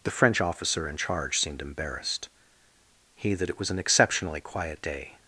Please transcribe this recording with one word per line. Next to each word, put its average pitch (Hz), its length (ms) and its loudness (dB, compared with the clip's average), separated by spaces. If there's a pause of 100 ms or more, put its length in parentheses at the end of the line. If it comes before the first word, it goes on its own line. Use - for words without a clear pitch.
The - 80 -2
French 117 300 6
officer 85 480 -2
in 73 80 -8
charge 80 400 -2
seemed 71 240 -2
embarrassed. 73 640 -8 (840)
He 104 220 0
that 87 160 -2
it - 80 -6
was 101 100 -4
an 92 80 -2
exceptionally 90 640 4
quiet 82 420 -8
day. 71 340 -8 (120)